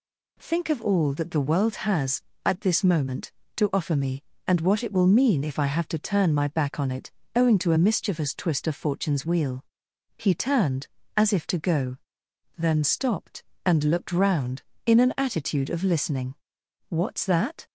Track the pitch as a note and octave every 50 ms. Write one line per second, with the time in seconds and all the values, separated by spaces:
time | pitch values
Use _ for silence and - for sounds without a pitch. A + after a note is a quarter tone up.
0 | _ _ _ _ _ _ _ _ - - E4 F4 E4+ - D4+ A#3+ - G3+ G3 F3
1 | D#3 C#3+ C#3 E3 E3 E3 - D3+ C#3 C3 D#3 F#3 G#3+ A3+ - - - G#3 G3 D#3
2 | C3+ C3+ - - _ - _ _ _ F#3 F#3+ - - F#3+ E3 - - F3+ F3 D#3
3 | C3+ C3+ B2+ B2 - - _ - - _ _ - G#3 G3 - G3 D#3+ - D#3+ C#3+
4 | C#3 C3 C3 C#3 _ - - - _ - F3+ E3+ D#3+ F3+ G#3 G#3+ B3 - F#3+ F#3
5 | F3+ F#3 G3 A#3+ C4+ B3+ F3 C#3 C#3 D#3 - - C#3+ C#3 C#3 E3 E3 _ - D#3
6 | - - G3+ G3+ G3 E3 D3 D3 C#3+ D3 _ D#3+ D3 C#3+ - - C#3 C3 B2+ -
7 | - - _ - - _ _ A#3+ B3+ B3 A3+ F3+ - F3 E3 D#3+ E3+ G#3 A3+ -
8 | - - E3+ - D3+ C#3+ - - - F3 C#3+ - - D#3+ D3 - - D3+ C#3 -
9 | - D3+ C#3+ C3+ - D#3+ F3 F3 D3+ C3+ B2+ C3 _ _ _ _ _ _ _ _
10 | _ _ _ - - G3+ F3 - - B3+ C#4+ B3+ F#3 C#3 C3 C3 - _ _ -
11 | - - _ - G#3+ G#3 G#3 E3+ - - - E3 - F#3 E3 C#3+ C3 B2+ B2+ -
12 | _ _ _ _ _ _ _ _ _ _ _ - D#3+ E3 D#3 D3+ D3 - - -
13 | - C4 G#3 - _ - - - _ _ - _ _ F#3 E3+ D3+ D3 D3 E3 F3
14 | - - F3 F3 G3 G3+ F#3 D3+ B2 B2 B2+ C3 _ _ - - _ - A3+ A#3
15 | B3 B3+ - - C#4 B3+ - D#3+ - - - C#3+ C3+ - - E3 F#3 F#3+ F3 D#3
16 | - - C#3 C3 B2+ B2+ C3+ _ _ _ _ _ _ _ _ _ _ _ E3+ D#3+
17 | F#3 - - - - - F3+ E3 G3 D4 - - - _